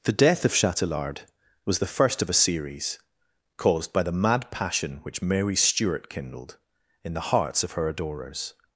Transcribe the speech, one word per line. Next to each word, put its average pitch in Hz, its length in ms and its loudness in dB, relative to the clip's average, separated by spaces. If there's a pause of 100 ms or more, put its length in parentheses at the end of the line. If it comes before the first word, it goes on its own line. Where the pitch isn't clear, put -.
The 117 100 2
death 156 320 4
of 120 100 2
Chatelard 76 640 0 (420)
was 98 140 0
the - 80 0
first - 380 0
of 82 60 -2
a - 120 4
series 73 560 -2 (580)
caused 82 380 2
by 95 80 2
the 87 100 -2
mad 110 380 2
passion 76 540 -4
which - 180 -8
Mary 98 340 0
Stuart - 540 0
kindled 64 480 -10 (460)
in 82 100 -6
the 82 160 -4
hearts 87 340 2
of 87 100 -6
her 82 140 0
adorers. 76 680 -6 (200)